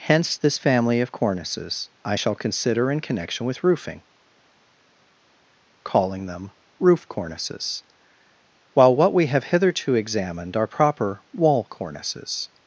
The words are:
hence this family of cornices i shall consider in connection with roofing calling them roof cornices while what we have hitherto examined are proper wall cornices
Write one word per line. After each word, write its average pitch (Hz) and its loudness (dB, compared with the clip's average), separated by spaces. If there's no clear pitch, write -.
hence 156 2
this - -2
family 120 2
of 123 -4
cornices 90 -6
i 104 -2
shall 104 -2
consider 117 -2
in 151 -2
connection 117 -6
with 127 -6
roofing 151 0
calling 95 0
them 92 -10
roof 180 4
cornices - -8
while 127 8
what 160 4
we 175 4
have 131 0
hitherto 175 2
examined 92 -2
are 110 2
proper 117 -2
wall 151 2
cornices - -10